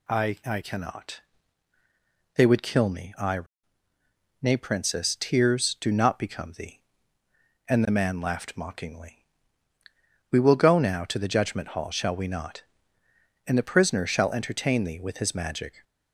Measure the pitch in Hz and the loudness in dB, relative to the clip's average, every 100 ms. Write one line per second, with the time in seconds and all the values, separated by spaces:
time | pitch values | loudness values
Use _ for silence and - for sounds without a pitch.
0 | - 113 107 104 127 104 - 101 82 - | -2 0 0 -4 -4 -6 -4 -8 -8 -10
1 | - - _ _ _ _ _ _ _ _ | -16 -18 _ _ _ _ _ _ _ _
2 | _ _ _ - 120 120 - 135 107 87 | _ _ _ 4 6 6 4 2 2 -2
3 | 87 - 98 95 85 _ _ _ _ _ | -12 -6 -4 -4 -6 _ _ _ _ _
4 | _ _ _ _ 127 127 - 101 - 87 | _ _ _ _ 0 0 -2 -4 -2 -4
5 | 82 - - 127 123 123 - - 113 107 | -4 -6 0 2 4 2 -2 -2 0 4
6 | 113 - 107 - 85 85 - _ _ _ | 2 2 -8 -8 -12 -12 -14 _ _ _
7 | _ _ _ _ _ _ - 120 110 104 | _ _ _ _ _ _ 0 2 2 2
8 | 95 92 87 87 - - 85 - 85 82 | 0 -2 -4 -6 -8 -10 -10 -10 -12 -12
9 | 85 _ _ _ _ _ _ _ - _ | -18 _ _ _ _ _ _ _ -20 _
10 | _ _ _ 127 135 135 160 175 107 90 | _ _ _ 6 6 8 6 6 2 -2
11 | 87 107 98 110 104 95 87 - 80 - | -6 -4 0 0 0 -4 -6 -8 -6 -4
12 | 92 90 95 90 80 - _ _ _ _ | -4 -4 -6 -6 -8 -14 _ _ _ _
13 | _ _ _ _ - 123 - 185 185 104 | _ _ _ _ 0 0 4 4 4 0
14 | 87 - 98 120 - 110 139 123 92 80 | 0 2 2 0 -6 -4 0 0 -2 -4
15 | 95 - 104 92 80 76 76 - _ _ | -8 -4 -4 -4 -6 -8 -12 -14 _ _
16 | _ | _